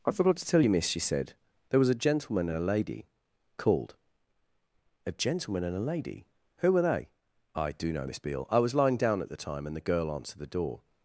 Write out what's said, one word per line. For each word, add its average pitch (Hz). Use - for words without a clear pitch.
"I -
forgot 180
to -
tell 160
you, 110
miss," 87
she -
said, -
"there 135
was 131
a 127
gentleman 117
and 80
a -
lady 95
called." 76
"A -
gentleman 107
and 87
a 95
lady? 131
Who 185
were 175
they?" 135
"I 76
do 82
know, 69
Miss 65
Beale. 69
I 120
was 120
lying 135
down 107
at -
the 73
time, 73
and 76
the 78
girl 85
answered 67
the 73
door. 76